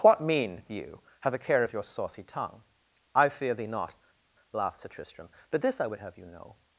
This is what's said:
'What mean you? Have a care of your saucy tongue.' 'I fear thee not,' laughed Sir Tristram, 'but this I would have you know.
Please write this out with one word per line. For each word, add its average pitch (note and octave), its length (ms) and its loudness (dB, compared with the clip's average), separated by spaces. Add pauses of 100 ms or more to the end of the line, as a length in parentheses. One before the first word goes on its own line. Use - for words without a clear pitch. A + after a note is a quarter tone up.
'What G#3+ 180 10
mean C3 480 0
you? D#2+ 340 -10 (180)
Have B2+ 160 0
a - 20 -6
care B2+ 260 2
of A#2 120 0
your G#2 100 -4
saucy G2 400 -8
tongue.' - 380 -8 (520)
'I C#3+ 140 6
fear C3+ 260 -2
thee A2 120 -6
not,' G#2+ 300 -6 (560)
laughed G2+ 260 -4
Sir - 100 -16
Tristram, - 400 -16 (220)
'but D#3 100 0
this B3+ 200 -2
I B2+ 60 0
would G#2 120 -8
have F#2+ 180 -14
you F#2 80 -18
know. E2+ 320 -18 (220)